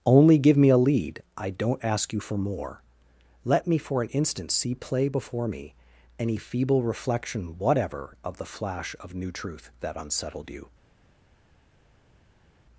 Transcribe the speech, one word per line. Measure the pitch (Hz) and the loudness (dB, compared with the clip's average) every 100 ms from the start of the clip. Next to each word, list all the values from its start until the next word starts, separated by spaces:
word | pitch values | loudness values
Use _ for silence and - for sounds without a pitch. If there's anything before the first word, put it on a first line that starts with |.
Only | - 131 156 156 | 8 8 10 8
give | 139 143 | 6 8
me | 139 | 6
a | 127 | 6
lead; | 127 147 151 - _ - | 4 2 -2 -10 _ -8
I | 101 | -8
don't | 92 110 135 | -4 -4 -2
ask | 113 107 - | -2 -2 -4
you | 107 | -6
for | - 104 | -4 -4
more. | 98 90 69 67 _ _ _ _ _ _ | -4 -6 -8 -12 _ _ _ _ _ _
Let | 117 151 - | 0 0 2
me | 160 | -2
for | - 131 | 0 -4
an | 113 | -2
instant | 139 156 - 82 | -2 -2 -4 -6
see | - 120 | -4 -4
play | 123 - 127 139 | -6 -4 -2 0
before | 135 - 120 117 | -2 -4 -4 -4
me | - 71 _ _ _ _ - | -6 -12 _ _ _ _ -4
any | 117 110 | -2 -2
feeble | - 123 131 135 | -4 -4 2 2
reflection | 117 - - 117 - 113 85 85 | 0 -4 -2 -4 -4 -8 -8 -2
whatever | 104 143 95 71 67 - | 2 2 0 -6 -12 -12
of | 90 90 | -12 -10
the | |
flash | 85 - 101 90 82 - | -14 -8 -6 -6 -10 -12
of | 90 | -12
new | 90 92 | -8 -8
truth | - 95 78 - _ | -8 -10 -12 -18 _
that | 80 78 | -10 -8
unsettled | 76 - 80 - - | -8 -8 -6 -10 -12
you." | - - _ _ _ _ _ _ _ _ _ _ _ _ _ _ _ _ _ _ _ _ | -14 -16 _ _ _ _ _ _ _ _ _ _ _ _ _ _ _ _ _ _ _ _